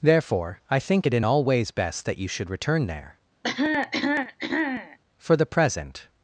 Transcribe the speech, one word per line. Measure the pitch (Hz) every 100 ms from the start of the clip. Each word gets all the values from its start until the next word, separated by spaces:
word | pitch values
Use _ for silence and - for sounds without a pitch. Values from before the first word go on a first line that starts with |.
"Therefore, | 151 160 - 98 85 101 _
I | 135
think | - 190
it | 151
in | 120
all | 107 147
ways | 131 127 110
best | - 87 -
that | - 98
you | 95
should | - 92
return | 92 - 160 110
there, | 76 69 - _ _ 240 - 302 302 - 302 277 294 247 _ - - 294 247 175 - _ _
for | -
the | 160 156
present. | - 147 82 71 - - _